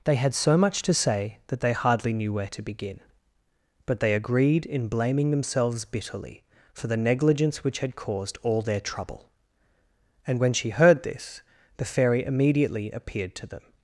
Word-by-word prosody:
They 150 - +3
had 135 0 +1
so 150 +5 +4
much 200 +2 +3
to 185 - +2
say 105 -6 0
that 135 - -5
they 120 -1 +1
hardly 120 -2 +1
knew 110 -2 -3
where 100 -1 -4
to 100 - -11
begin, 100 -2 -10 0.8
but - - -2
they 110 -2 +2
agreed 130 +9 +2
in 130 -6 -4
blaming 130 +6 0
themselves 125 -5 -1
bitterly 110 -1 -10 0.3
for - - -8
the 115 - -1
negligence 145 +6 +2
which 135 - -2
had 135 -2 -5
caused 100 -2 -6
all 110 -1 0
their 105 -2 -2
trouble; - - -9 1.0
and 125 -2 -1
when 125 0 +3
she 115 0 -1
heard 165 +3 +7
this - - -10 0.3
the - - -6
Fairy 125 -1 +2
immediately 135 -5 +1
appeared 105 -5 -8
to - - -10
them. - - -14
120 Hz, 175 wpm, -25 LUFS, 110-140 Hz, 1.0 s, heard